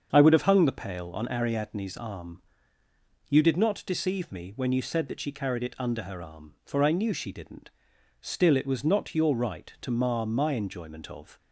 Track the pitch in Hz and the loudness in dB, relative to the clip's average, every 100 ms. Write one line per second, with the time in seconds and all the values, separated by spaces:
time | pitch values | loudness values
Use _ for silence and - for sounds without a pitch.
0 | _ 143 151 151 - 196 151 - 101 90 | _ 8 8 8 6 6 4 2 -6 -6
1 | 87 90 117 123 120 113 107 104 98 - | -6 -4 -4 -2 -2 -2 -4 -6 -6 -6
2 | 113 95 87 87 _ _ _ _ _ _ | -8 -8 -10 -14 _ _ _ _ _ _
3 | _ _ _ 147 156 156 220 190 - 160 | _ _ _ 4 4 2 0 0 -6 -4
4 | 185 196 - 90 90 113 131 127 - 165 | -2 -4 -6 -8 -10 -4 0 0 0 -4
5 | 143 - - - 135 123 123 - 123 117 | -2 -6 -8 -4 -4 -2 -4 -4 -4 -2
6 | 92 92 82 78 76 _ - 139 147 170 | -4 -8 -10 -12 -18 _ -6 0 2 2
7 | 220 185 101 - 80 - - _ _ _ | -2 -4 -6 -10 -12 -16 -18 _ _ _
8 | _ _ - - 175 135 135 127 147 196 | _ _ -14 2 4 4 2 -2 0 0
9 | - 160 160 120 117 82 - - - 120 | 0 0 0 2 -2 -4 -14 -12 -4 0
10 | 127 117 110 113 156 131 101 92 80 78 | 0 0 -2 0 0 -2 -4 -6 -10 -12
11 | 80 76 76 - _ | -12 -14 -14 -20 _